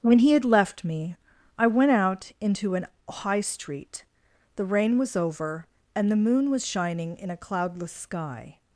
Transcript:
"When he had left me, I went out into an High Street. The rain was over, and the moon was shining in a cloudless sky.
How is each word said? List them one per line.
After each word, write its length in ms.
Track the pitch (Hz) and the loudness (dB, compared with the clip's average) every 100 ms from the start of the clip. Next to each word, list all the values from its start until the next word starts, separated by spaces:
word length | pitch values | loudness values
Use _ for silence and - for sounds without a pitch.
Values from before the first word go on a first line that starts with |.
"When 180 | 233 240 | 6 6
he 120 | 269 | 8
had 140 | 294 | 4
left 380 | 247 220 190 - | 6 4 4 -4
me, 320 | 170 160 165 175 _ _ _ - | -8 -6 -8 -12 _ _ _ 0
I 100 | 233 | 2
went 240 | 226 277 | 4 4
out 400 | 233 190 190 - _ | 4 2 -2 -12 _
into 340 | 214 202 202 | -4 -2 -2
an 120 | 185 175 _ - | -4 -6 _ -18
High 340 | - 202 202 | -10 -4 -2
Street. 640 | 202 - - 143 - - _ _ _ _ _ | -4 -8 -10 -12 -12 -20 _ _ _ _ _
The 100 | - | -8
rain 320 | 190 202 214 240 | 0 2 2 2
was 180 | 262 | 0
over, 520 | 190 170 160 156 160 - _ _ | -2 -2 -4 -8 -8 -14 _ _
and 160 | - 202 | -2 0
the 40 | |
moon 340 | 214 220 254 277 | 2 2 2 0
was 160 | 269 | -2
shining 520 | - 196 175 170 165 175 | -4 -4 -4 -4 -8 -10
in 120 | 190 | -10
a 80 | 175 | -12
cloudless 540 | - 185 180 175 170 | -6 -4 -4 -6 -12
sky. 680 | - - 143 156 117 120 - _ | -12 -10 -8 -8 -10 -16 -20 _